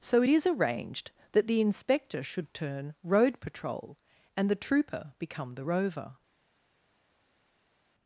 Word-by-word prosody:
So 240 0 +5
it 250 - +4
is 315 +3 +6
arranged 355 - -1 0.2
that 210 +1 +4
the 230 0 +2
Inspector 260 +7 +1
should 180 -6 -7
turn 145 -1 -7
road 205 +9 +4
patrol - - -8 0.4
and 195 +1 +2
the - - +5
Trooper 275 - -1
become 135 -6 -8
the 135 +1 -10
rover. 175 -4 -2
200 Hz, 125 wpm, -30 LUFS, 155-250 Hz, 0.4 s, is